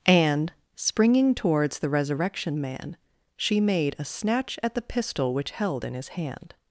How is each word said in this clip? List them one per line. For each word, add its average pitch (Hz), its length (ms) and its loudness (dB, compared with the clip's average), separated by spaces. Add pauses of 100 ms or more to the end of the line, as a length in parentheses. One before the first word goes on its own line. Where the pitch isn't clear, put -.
And, 160 460 4 (240)
springing 254 600 4
towards 151 440 0
the 147 100 -2
Resurrection 147 680 -2
Man, 135 380 -8 (380)
she - 240 0
made 185 380 2
a 147 80 -6
snatch - 580 -4
at 233 120 -2
the 240 60 0
pistol 143 520 -2
which 139 180 -4
held 160 320 -4
in 123 100 -6
his 127 160 -10
hand. - 440 -8 (160)